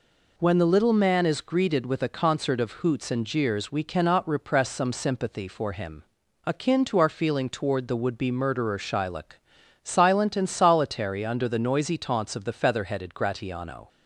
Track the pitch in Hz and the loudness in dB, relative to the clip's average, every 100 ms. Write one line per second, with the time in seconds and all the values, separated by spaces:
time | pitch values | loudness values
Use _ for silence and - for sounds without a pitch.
0 | _ _ _ _ 170 175 170 190 233 220 | _ _ _ _ 2 4 4 4 4 4
1 | 190 180 175 147 - 170 185 143 123 131 | 4 4 2 0 -2 0 2 0 -2 -2
2 | 123 - 165 156 - 123 113 - 170 139 | -2 0 0 2 0 -2 -2 -2 -2 -2
3 | - 120 110 151 135 104 - 147 151 185 | -2 -4 -2 0 0 0 -2 -6 -2 0
4 | 170 180 - 147 - 143 127 - 127 120 | 2 2 0 -4 2 0 0 -2 -4 -2
5 | 143 127 117 - 95 - 107 95 85 78 | -2 -2 -4 -6 -10 -6 -6 -4 -8 -10
6 | - _ _ _ - - - 262 262 196 | -20 _ _ _ -8 -4 0 2 2 2
7 | 156 - 160 139 127 - 139 135 123 120 | 2 2 0 0 -4 -4 -2 -2 -2 -2
8 | 123 117 131 123 135 123 113 101 - 107 | -2 -2 -2 -2 -2 -2 -2 -4 -2 -2
9 | 92 82 - - _ _ _ _ - - | -2 -6 -12 -20 _ _ _ _ -4 4
10 | 180 196 214 202 190 - 175 165 143 - | 4 4 0 0 -4 4 6 6 2 -2
11 | 101 98 107 120 123 113 120 139 147 165 | -4 -2 -2 -2 0 0 0 0 -2 -4
12 | - 120 107 120 101 - 135 110 95 101 | -2 -2 -2 -6 -8 0 0 0 -4 -6
13 | 90 - 101 98 98 87 85 62 55 _ | -8 -4 -4 -2 -8 -8 -10 -12 -18 _